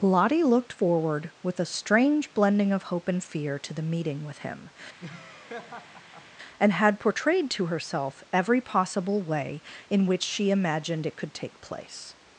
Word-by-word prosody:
Lottie 195 - +5
looked 245 -3 +3
forward 165 -3 0
with 180 0 -4
a 180 - 0
strange 260 - +2
blending 205 -1 +3
of 195 -1 -2
hope 175 0 -4
and 185 -1 -1
fear 150 -5 -6
to 160 - -10
the 160 0 -6
meeting 160 -2 -4
with 145 -1 -12
him, - - -11 1.9
and 205 +1 +6
had 210 0 +4
portrayed 300 - +1
to 195 -6 -1
herself 145 -5 -5
every 230 +8 +3
possible 200 -2 -1
way 150 -2 -5 0.3
in 195 0 +3
which 185 -1 0
she 200 +1 0
imagined 160 -4 -1
it 155 - -8
could - - -9
take - - -11
place. - - -13
185 Hz, 155 wpm, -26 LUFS, 160-205 Hz, 1.9 s, and